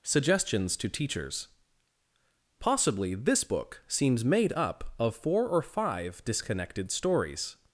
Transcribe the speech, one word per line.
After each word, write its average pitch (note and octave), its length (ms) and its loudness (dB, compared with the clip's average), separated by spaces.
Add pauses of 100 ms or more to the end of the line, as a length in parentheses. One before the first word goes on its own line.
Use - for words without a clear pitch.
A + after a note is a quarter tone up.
Suggestions C#3 720 2
to G#2+ 120 -2
Teachers E2+ 600 -6 (1080)
Possibly G2+ 560 2
this D3+ 300 2
book - 440 -4
seems B2 380 2
made G3+ 300 2
up - 440 -4
of A2+ 160 2
four G#3 360 -2
or E3 120 2
five F2+ 640 -4
disconnected G2 680 -4
stories. G2 680 -2 (160)